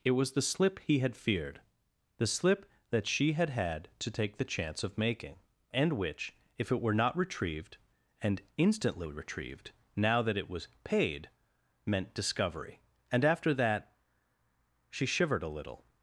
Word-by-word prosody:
It 130 - +4
was 130 +1 +3
the 140 - +1
slip 190 +8 +3
he 150 -2 +3
had 130 -1 0
feared; 85 -11 -1 0.6
the 115 - +1
slip 195 - +3 0.2
that 110 -4 +1
she 145 +7 +4
had 170 +1 +2
had 90 - -3
to - - -3
take 105 -1 -2
the - - -1
chance 80 -6 -3
of 100 0 -5
making, 110 -10 -1 0.3
and - - +3
which, - - -3 0.2
if - - -4
it 125 - +2
were 110 -2 +2
not 120 +9 +3
retrieved, 90 - -3 0.4
and 100 -3 0 0.2
instantly 160 - +2
retrieved, 70 -3 -9 0.2
now 110 +3 +4
that 110 -2 0
it 100 - -3
was 85 -2 -7 0.2
paid, - - +1 0.6
meant 95 -3 -1
discovery, - - -2 0.3
and 125 +3 +4
after 165 0 +4
that 115 -6 +1 1.0
She 135 - -2
shivered 130 - +2
a 80 - -4
little. 75 -5 -11
115 Hz, 160 wpm, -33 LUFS, 95-140 Hz, 1.0 s, It